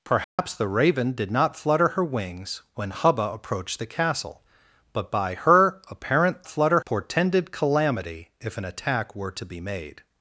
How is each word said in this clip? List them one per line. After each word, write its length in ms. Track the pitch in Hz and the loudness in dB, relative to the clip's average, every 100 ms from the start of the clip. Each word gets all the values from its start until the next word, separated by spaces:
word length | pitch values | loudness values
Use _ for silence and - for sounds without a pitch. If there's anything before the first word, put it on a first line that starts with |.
Perhaps 520 | - 113 - - - | 2 0 2 -6 -6
the 120 | - 104 | -4 0
raven 460 | 101 156 131 123 | 4 4 2 -2
did 180 | 123 98 | -2 -2
not 240 | 120 156 | 2 0
flutter 340 | - 151 156 170 | 0 0 2 2
her 140 | - | 2
wings 580 | 170 123 92 90 95 - _ | -2 -2 -4 -8 -10 -12 _
when 160 | - 101 | -8 -6
Hubba 300 | - 160 131 | 2 2 2
approached 600 | 107 107 - 101 92 - | -2 -4 -6 -6 -4 -8
the 60 | 113 | -6
castle, 560 | - 165 147 82 - _ _ _ _ _ | -2 -2 -2 -8 -14 _ _ _ _ _
but 180 | 110 95 | -6 -2
by 240 | 107 95 | -2 -2
her 460 | 92 - 180 190 190 - | 0 6 8 6 0 -18
apparent 580 | - - 139 180 - - | -16 0 2 2 0 -8
flutter 340 | - 151 165 | 0 4 2
portended 680 | - 107 - 160 180 185 170 | 2 -4 0 0 2 0 -2
calamity 800 | - 147 147 151 117 85 82 82 _ | -2 0 2 2 0 -6 -12 -14 _
if 160 | 113 - | -8 -6
an 80 | |
attack 500 | 92 - - 123 107 | -8 -6 -2 -2 -4
were 160 | 101 95 | -6 -8
to 140 | 90 | -8
be 160 | 90 87 | -12 -10
made. 420 | 92 98 76 67 _ _ | -8 -8 -10 -16 _ _